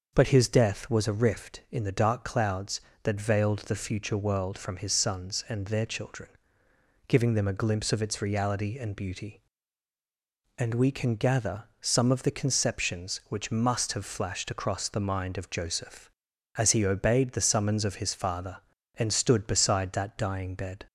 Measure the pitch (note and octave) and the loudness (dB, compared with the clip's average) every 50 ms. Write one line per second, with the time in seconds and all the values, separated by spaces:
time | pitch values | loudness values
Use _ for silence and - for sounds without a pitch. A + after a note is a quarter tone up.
0 | _ _ _ - C3+ - - C3 A#2 - - C3 A#2 G2+ F#2+ - - - A2+ A2 | _ _ _ 4 4 8 8 6 6 6 4 4 4 4 0 -4 -4 0 0 0
1 | G#2+ A2+ G#2 G#2 A#2+ A2+ F#2 - - - - - _ _ - C3+ G#2+ G2 F#2+ - | 2 0 0 2 2 2 2 0 -10 -16 -18 -20 _ _ -6 -4 -4 -2 0 2
2 | A2 G#2+ A#2+ B2+ - - - B2+ A2 G2+ F#2+ F#2 G2+ - - - - - _ _ | 2 2 2 0 -6 -4 0 0 0 2 0 -4 -4 -6 -8 -10 -10 -16 _ _
3 | _ A2+ G#2 G2+ G2+ A2+ G#2+ G#2 G#2 G#2 G#2+ G2+ - - A2 - - - A2+ G#2 | _ -2 -2 0 2 2 4 4 4 4 2 0 -2 -4 -4 -4 -2 -4 -4 -4
4 | - - A2+ G2+ G2+ G#2 G2+ G2 F#2 F#2 G2 - - - G2 F#2 - G2 - - | -2 -2 -2 0 0 0 0 0 -2 -4 -6 -8 -8 -8 -8 -6 -4 -2 0 0
5 | - A2+ F#2+ F#2 F2+ F#2 - - - - A#2 G2+ F#2+ G2 A2 A2 A2+ - - - | 0 0 -2 -4 -6 -6 -6 -8 -6 -4 -6 -6 -2 0 0 0 0 -2 -4 -8
6 | A2+ - - - F2+ - _ _ _ _ _ _ _ _ _ _ _ _ _ _ | -8 -10 -12 -16 -16 -16 _ _ _ _ _ _ _ _ _ _ _ _ _ _
7 | _ - - B2 A#2 A#2+ A2+ G#2+ G2+ G2 F#2+ - A#2 A2 G#2+ G#2+ - - - G#2 | _ 4 4 4 6 4 4 2 2 0 0 0 0 0 0 0 0 -2 0 -2
8 | G#2+ G#2 - - G#2+ G2+ G2+ G2+ G2 G2+ G2+ G2 G#2+ G#2 A2+ C#3 B2 G#2+ G2 - | -2 -4 -4 -4 -2 -2 0 0 0 0 0 -2 -2 -4 -4 -6 -6 -8 -6 -6
9 | G2+ F#2+ F#2 - - G2+ - _ _ _ _ _ _ _ _ _ _ _ _ _ | -6 -8 -6 -8 -10 -14 -14 _ _ _ _ _ _ _ _ _ _ _ _ _
10 | _ _ _ _ _ _ _ _ _ _ _ - A#2+ A#2 A2+ A#2 B2+ C#3 C#3 - | _ _ _ _ _ _ _ _ _ _ _ -4 -2 0 2 2 2 2 2 0
11 | - A#2+ A#2 G#2+ - B2+ C3 C3 A2 F2+ F2+ G#2+ - _ _ _ - - - - | -2 -2 0 2 2 2 2 2 0 -2 -6 -6 -12 _ _ _ -4 0 2 4
12 | B2 B2 C3 B2+ - C#3+ - - - C3+ - - - B2 - - - - - F2 | 4 4 2 2 0 -4 -2 0 -2 0 0 2 0 0 -2 -2 -4 -4 -4 -6
13 | F2+ F#2+ - - _ _ A2+ G#2 - - A2+ A2+ A#2 B2 A#2+ - - - - G#2+ | -8 -8 -8 -10 _ _ -6 -6 -4 -2 0 2 2 2 2 0 -4 -4 -4 -6
14 | F#2+ - - - G#2 F2+ F2+ - - - - - - A#2 F#2+ - - - - A2 | -6 -8 -6 -4 -4 -4 -4 -8 -8 -8 -8 -4 -2 -4 -2 -2 -6 -4 -2 -2
15 | G2+ G2 G2 F#2+ F#2 F#2 F#2 - F2+ _ - - F2 E2+ - - - - - - | 0 0 0 -2 -2 -4 -6 -6 -6 _ -6 -6 -4 -4 -6 -6 -6 -10 -18 -20
16 | - _ _ _ _ _ _ _ _ _ _ - A2+ - - A2+ G2+ F#2+ G2 F#2+ | -20 _ _ _ _ _ _ _ _ _ _ 0 2 4 4 4 4 2 2 2
17 | - A2 A#2 C3 C3+ B2+ - A2 - - - A2+ G#2 G#2 G#2+ G#2+ G#2 G2+ - - | 2 4 4 4 2 2 0 0 0 2 2 2 2 2 2 2 0 -2 -2 -2
18 | G#2 - - - - F#2 F2 F2 F2+ F#2+ F2+ - _ _ _ _ _ _ _ - | -6 -6 -4 -2 -2 -2 -2 -4 -8 -10 -12 -14 _ _ _ _ _ _ _ -2
19 | A#2+ A2 G2+ - - - B2+ G#2+ - - G#2+ - - - G#2+ F#2+ F#2+ F#2 - G2+ | -2 0 0 2 4 4 4 4 4 0 2 2 4 4 2 2 0 -2 -2 -4
20 | G2 G2+ _ - A2 F#2+ F#2+ F#2+ F#2 F#2 F#2 F#2 F#2+ F#2 F#2+ G2 - _ | -4 -4 _ -4 -4 -2 -2 -4 -6 -6 -6 -6 -8 -8 -8 -12 -16 _